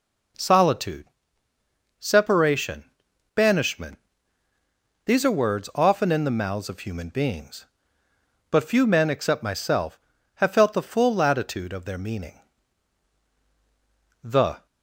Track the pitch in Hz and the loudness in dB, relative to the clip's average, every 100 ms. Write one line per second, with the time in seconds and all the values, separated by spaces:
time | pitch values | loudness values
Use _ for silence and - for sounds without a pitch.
0 | _ _ _ - - 185 175 127 - 73 | _ _ _ -14 2 4 4 0 -6 -12
1 | - _ _ _ _ _ _ _ _ _ | -16 _ _ _ _ _ _ _ _ _
2 | - 208 208 185 151 139 - 76 - _ | 2 2 4 2 2 0 -4 -10 -16 _
3 | _ _ _ - 220 185 120 - 78 69 | _ _ _ 0 2 2 -2 -6 -14 -16
4 | _ _ _ _ _ _ _ _ _ _ | _ _ _ _ _ _ _ _ _ _
5 | - 254 269 180 113 101 98 - 170 196 | 0 0 2 0 0 -2 -6 0 2 2
6 | 190 156 147 113 101 104 98 95 - 85 | 0 0 0 -2 -2 -6 -8 -12 -10 -10
7 | 85 131 139 82 71 - - _ _ _ | -8 -4 -4 -4 -12 -20 -20 _ _ _
8 | _ _ _ _ _ 160 156 240 247 165 | _ _ _ _ _ 0 2 0 2 2
9 | 156 139 - 143 107 95 - 131 80 _ | 2 -2 -2 -2 -4 -6 -2 -2 -2 _
10 | _ _ _ _ 190 - 208 185 - 226 | _ _ _ _ 0 4 2 2 -4 0
11 | 247 208 143 131 - 101 90 95 92 92 | 0 2 0 0 -4 -8 -8 -10 -10 -8
12 | 101 113 82 - _ _ _ _ _ _ | -8 -8 -10 -18 _ _ _ _ _ _
13 | _ _ _ _ _ _ _ _ _ _ | _ _ _ _ _ _ _ _ _ _
14 | _ _ 120 135 98 - _ _ | _ _ -2 2 2 -2 _ _